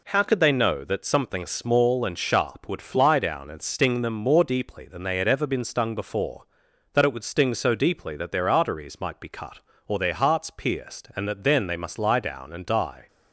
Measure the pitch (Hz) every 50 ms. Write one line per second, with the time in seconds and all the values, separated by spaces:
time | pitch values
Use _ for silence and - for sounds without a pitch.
0 | _ - - 196 202 - - 180 165 151 139 127 117 92 76 69 69 73 95 -
1 | - - - 143 127 - - 90 87 - - - - 120 120 123 120 120 127 127
2 | 120 98 87 - - - - 101 78 69 - - - - 98 90 - - - 131
3 | 135 151 156 139 117 85 78 69 69 71 78 78 - - - - 135 131 120 120
4 | 120 117 113 107 107 123 151 170 170 - 127 127 123 - - - 65 - 92 90
5 | 90 92 92 92 95 107 131 135 151 135 135 123 120 - - 127 113 113 113 104
6 | 101 - - 107 92 69 64 - - _ _ _ _ _ _ _ _ _ _ 143
7 | 143 143 113 117 - - - - 139 131 117 - - 127 117 104 135 170 175 -
8 | - 82 76 73 87 85 - 92 90 95 120 - 113 - 87 78 73 71 - _
9 | 92 85 82 _ - - - - - - - - _ _ _ _ _ - 104 95
10 | 92 90 80 85 123 147 160 156 - - _ - - 131 92 73 - - - -
11 | - - - 101 101 104 104 98 98 135 151 135 101 90 87 85 87 82 - -
12 | 107 107 120 127 - 78 67 65 65 69 82 87 90 - 110 110 90 71 65 65
13 | - _ _ _ _ _